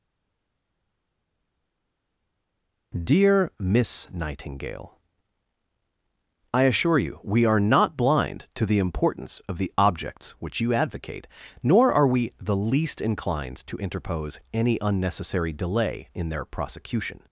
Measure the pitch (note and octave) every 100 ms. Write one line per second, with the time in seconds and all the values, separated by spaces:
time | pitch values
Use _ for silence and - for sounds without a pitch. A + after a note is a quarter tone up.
0 | _ _ _ _ _ _ _ _ _ _
1 | _ _ _ _ _ _ _ _ _ _
2 | _ _ _ _ _ _ _ _ _ F2
3 | E2 E3+ G3 G3 F#3 _ F#2 A2 A#2 -
4 | - F2+ D#2 C#2+ D2 C2+ C2+ G1+ - _
5 | _ _ _ _ _ _ _ _ _ _
6 | _ _ _ _ _ B2+ C3+ A#2 E3+ D#3+
7 | D#2+ - F#2 A2 A2+ G#2+ G2+ C#3 G#3+ -
8 | B2 D3+ E2 G#2 - - G2+ G#2 F#2 -
9 | E3 - - - - F2+ F#2+ - G2+ E2+
10 | C2+ - - - E2 - A#2 A#2 C#3 -
11 | - - - - - - A#2+ G3 B3+ -
12 | C#3 B2+ A#2 _ A2+ G2 G#2+ C3+ D#3+ -
13 | A2+ G#2 - D#2 C2 C2 - - F#2+ F#2
14 | - E2 D2+ - _ A2+ A#2+ A#2 G#2 G2
15 | F#2 - G2 F2+ E2 D2+ F2 G#2+ G2+ A1
16 | - - E2 D#2 C2 - D2 - - A#2
17 | - - _